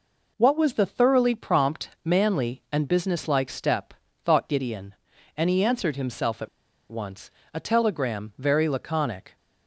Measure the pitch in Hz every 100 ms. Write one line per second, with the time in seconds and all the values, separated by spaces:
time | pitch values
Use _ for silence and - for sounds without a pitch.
0 | _ _ _ _ 240 302 311 226 190 -
1 | 247 269 247 240 - 165 139 160 - _
2 | 160 180 208 175 120 127 _ 147 147 180
3 | 185 170 - 139 131 - 156 110 - -
4 | _ _ - 151 - 139 123 104 98 -
5 | _ _ _ - 170 185 208 247 170 135
6 | 131 - 123 113 110 _ _ _ _ 113
7 | 101 98 - _ _ 156 - 233 226 151
8 | 127 104 104 - 139 147 160 135 - 160
9 | 139 95 - _ _ _